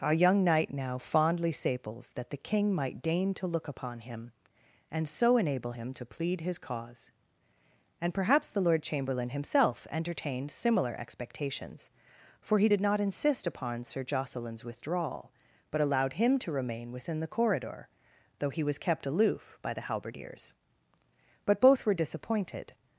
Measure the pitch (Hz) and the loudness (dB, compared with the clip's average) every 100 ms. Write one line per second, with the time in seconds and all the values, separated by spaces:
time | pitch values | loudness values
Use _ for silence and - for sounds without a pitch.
0 | 143 160 175 196 180 160 - 139 131 127 | 2 4 6 6 4 4 2 -4 -4 -6
1 | - 156 156 170 170 156 151 127 113 113 | 0 2 4 2 0 0 0 -2 -6 -10
2 | - - 123 143 - 214 208 180 135 - | -10 -10 -8 -8 -2 0 2 0 -2 -2
3 | 160 170 190 190 180 165 - - 127 120 | -2 0 0 -2 -2 -2 -4 -8 -8 -8
4 | 110 113 117 _ _ _ _ _ _ 160 | -10 -10 -10 _ _ _ _ _ _ -4
5 | 156 - 240 247 165 135 120 120 117 135 | -2 2 4 4 2 0 -4 -6 -8 -8
6 | 120 - 170 180 165 175 - 120 117 120 | -12 -4 -2 -2 -4 -6 -4 -6 -6 -14
7 | - _ _ _ _ _ _ _ _ _ | -18 _ _ _ _ _ _ _ _ _
8 | 175 196 185 294 - 208 175 160 - 143 | -2 0 4 2 2 2 4 2 2 -2
9 | 135 127 123 139 143 285 180 117 - 160 | 0 -2 -2 -4 0 4 2 0 -6 -4
10 | 165 165 151 127 143 - 233 220 123 - | -4 -4 -4 -4 -4 0 2 2 0 -4
11 | - - 120 - 143 - 80 - - _ | -8 -8 -10 -4 -4 -4 -8 -12 -16 _
12 | _ - - _ - 214 214 202 202 208 | _ -20 -20 _ 0 4 4 4 4 2
13 | 202 - 294 269 - - 123 120 120 139 | 0 2 2 2 -2 -4 -4 -4 -4 -4
14 | 127 135 135 123 120 113 120 117 - 175 | -2 -2 -2 -4 -6 -6 -10 -10 -4 -2
15 | 156 - - _ _ _ _ 151 147 135 | -2 -6 -12 _ _ _ _ 0 2 2
16 | 135 160 240 269 - 143 127 117 120 123 | 0 2 2 2 0 -2 -2 -4 -6 -8
17 | - 156 160 - 233 147 113 - - _ | -4 -4 -2 0 2 2 -2 -10 -14 _
18 | _ _ _ _ 143 160 147 143 - 160 | _ _ _ _ -2 0 -2 0 0 0
19 | 139 160 220 147 - - 120 117 - 110 | 0 4 2 2 -8 -8 -6 -6 -4 -4
20 | 113 101 62 - - _ _ _ _ _ | -4 -10 -12 -10 -10 _ _ _ _ _
21 | _ _ _ _ - 202 254 269 220 180 | _ _ _ _ 0 6 8 8 4 2
22 | 156 - - 220 185 107 - _ _ | 0 -2 -2 -4 -2 -8 -10 _ _